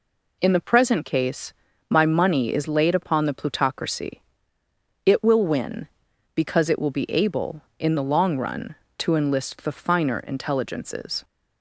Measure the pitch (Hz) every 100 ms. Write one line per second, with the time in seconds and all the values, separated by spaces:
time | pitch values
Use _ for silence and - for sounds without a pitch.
0 | _ _ _ _ 185 180 - 240 254 202
1 | - 135 127 - - _ _ _ _ 160
2 | 160 160 190 151 117 147 147 151 165 175
3 | - 156 151 135 143 - 135 - - -
4 | - - _ _ _ _ _ _ _ _
5 | - 202 220 226 180 143 78 - - _
6 | _ _ _ - 156 175 160 156 147 139
7 | 120 - 208 139 92 151 _ _ 160 156
8 | 135 151 185 135 117 - - - _ -
9 | - 160 147 139 - - 151 - - 175
10 | 147 113 - 131 - 135 120 - - 53
11 | - - - _ _ _